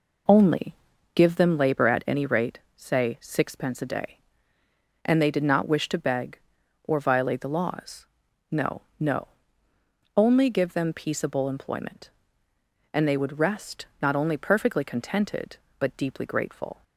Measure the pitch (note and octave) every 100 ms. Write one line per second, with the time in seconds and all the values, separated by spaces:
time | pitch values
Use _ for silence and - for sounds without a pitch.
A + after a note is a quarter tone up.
0 | _ _ - G#3 F#3+ - - - _ _
1 | _ - E3+ E3+ F3 D#3 C3+ C3+ A#2 A#2+
2 | - C#3 C#3 A#2 A#2 - _ _ - C3+
3 | A#2+ - - - D#3 - C3+ B2 B2+ G#2+
4 | - _ _ _ _ _ _ _ _ _
5 | - D#3+ D3+ C#3+ D3 C3+ - D3+ - F3
6 | C#3 B2 C3 - _ _ _ _ - D3+
7 | C#3 B2+ C3 C3 C3+ D#3+ F3+ - - -
8 | _ _ _ _ _ D#3 - - _ _
9 | D3+ C3 - _ _ _ _ _ _ _
10 | _ - A3+ B3+ C4+ G#3 F3+ - E3 -
11 | - D3+ D3 C#3 C3+ C3+ - - - -
12 | - _ _ _ _ _ _ _ _ D3
13 | D3+ C#3+ C#3 C#3+ D#3+ G#3 - - - _
14 | C#3+ C#3+ D#3+ D3+ - G#3 B3 D#3 C#3 B2
15 | - G3+ G#3 - - - _ _ C3+ -
16 | C3+ - B2 B2 - - - - _